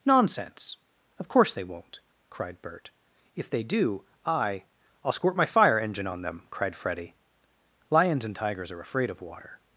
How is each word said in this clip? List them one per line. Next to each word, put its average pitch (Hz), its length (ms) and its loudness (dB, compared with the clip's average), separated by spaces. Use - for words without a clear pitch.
"Nonsense! - 720 2
Of - 80 -10
course - 260 6
they 98 120 -6
won't!" 90 360 -12
cried 90 320 -8
Bert. 87 280 -12
"If 156 140 -8
they 117 140 -2
do, 120 420 0
I 110 400 -2
I'll 131 80 0
squirt 180 260 0
my 170 100 4
fire 147 340 6
engine 101 280 -2
on 90 140 -6
them!" 85 280 -8
cried 95 260 -4
Freddie. 85 400 -6
"Lions 156 360 2
and 104 100 -6
tigers 92 360 -4
are 85 80 -10
afraid 127 300 -2
of 90 120 -10
water." - 380 -16